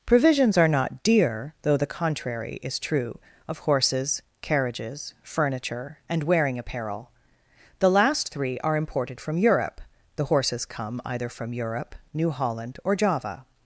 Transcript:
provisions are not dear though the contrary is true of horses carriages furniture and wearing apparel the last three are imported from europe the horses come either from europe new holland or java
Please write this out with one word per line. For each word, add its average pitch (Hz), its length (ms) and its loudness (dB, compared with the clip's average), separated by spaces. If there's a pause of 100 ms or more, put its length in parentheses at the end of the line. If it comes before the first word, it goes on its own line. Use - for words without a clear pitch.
provisions 254 520 6
are 165 100 6
not 135 360 0
dear 147 580 2
though 147 160 2
the 139 100 0
contrary 131 720 -6
is - 180 -6
true 123 380 -2 (300)
of - 120 -8
horses 135 640 0 (200)
carriages 127 800 -2
furniture 135 800 -4 (100)
and 165 140 0
wearing 147 360 2
apparel 113 520 -6 (680)
the 190 120 6
last 220 420 2
three 127 260 -4
are 156 160 0
imported 139 460 -4
from 156 160 -4
europe 175 420 2 (380)
the 147 80 0
horses 127 400 0
come 117 400 -8
either 120 240 -4
from 120 240 -8
europe 117 420 -6 (180)
new 160 180 0
holland 120 520 -4
or 202 120 2
java 135 500 0 (200)